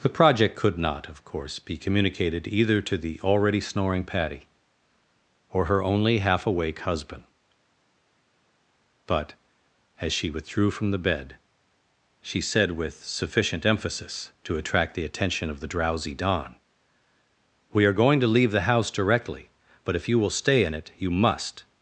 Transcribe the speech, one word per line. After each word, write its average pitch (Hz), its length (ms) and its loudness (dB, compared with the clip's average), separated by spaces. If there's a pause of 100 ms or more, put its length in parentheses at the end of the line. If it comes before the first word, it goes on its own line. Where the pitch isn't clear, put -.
The 131 80 2
project 123 460 6
could 90 240 0
not, 76 300 -2
of - 140 -18
course, - 360 -10
be - 180 -10
communicated 92 720 -2
either 107 340 2
to 98 160 -4
the 80 240 -8
already 101 400 2
snoring 95 420 -2
Patty, 78 440 -4 (1000)
or 92 160 0
her 95 180 2
only 104 360 2
half 98 280 2
awake 85 320 -2
husband; - 440 -6 (1800)
but, 76 260 0 (680)
as 80 120 -2
she - 160 -2
withdrew 78 400 0
from 101 220 -2
the 98 80 -2
bed, 80 380 -2 (840)
she - 220 -6
said, 98 300 2
with 80 340 -6
sufficient - 580 -2
emphasis - 680 -4 (120)
to 80 140 -4
attract 82 380 -2
the 82 100 -4
attention 85 440 -4
of 71 120 -8
the 76 60 -10
drowsy 82 460 -2
Don," 87 420 -4 (1160)
We 104 140 6
are 101 80 4
going 131 260 4
to 123 80 2
leave 117 240 4
the 101 160 0
house 120 220 2
directly, 95 600 -2 (360)
but 90 100 -2
if 85 140 -4
you 117 80 4
will 101 180 0
stay 131 300 2
in 78 80 -4
it 78 240 -10
you 92 120 -2
must." 95 540 0 (180)